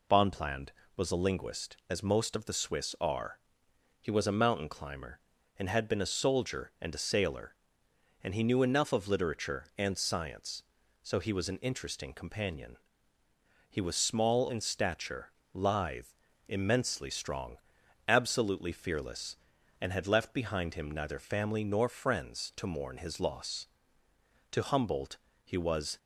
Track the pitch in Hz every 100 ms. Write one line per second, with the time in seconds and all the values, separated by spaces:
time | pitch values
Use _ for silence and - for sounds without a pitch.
0 | _ 101 101 - 73 69 69 - - -
1 | 90 87 95 95 57 - - - _ 90
2 | 98 107 - 113 - - - 76 - -
3 | 80 65 53 - _ _ _ _ _ _
4 | - 107 101 101 120 92 76 - 71 69
5 | 62 - _ _ _ - 92 113 110 104
6 | 92 - 139 131 117 71 - _ 87 73
7 | - 107 90 64 57 _ _ _ _ _
8 | _ _ 110 101 113 127 127 139 151 123
9 | 98 95 85 71 - 67 - - 101 92
10 | - 95 78 55 - - _ _ _ _
11 | - 104 107 95 90 95 127 127 - -
12 | 67 - 87 107 101 76 58 60 _ _
13 | _ _ _ _ _ _ _ - 87 -
14 | - 113 113 120 131 113 - - 101 80
15 | - 64 - _ _ 92 98 104 85 62
16 | - _ _ _ - 101 98 123 120 -
17 | 69 - - 69 64 65 _ _ _ _
18 | - 117 120 - 107 95 87 82 - 78
19 | 62 58 - - _ _ _ _ 92 95
20 | 92 107 - 147 107 95 85 82 76 76
21 | 73 71 - 104 104 107 107 101 120 -
22 | 135 107 64 58 - - 101 76 65 65
23 | 87 - 85 67 - - - _ _ _
24 | _ _ _ _ _ - - 139 110 71
25 | 67 - _ _ - 92 85 80 73 -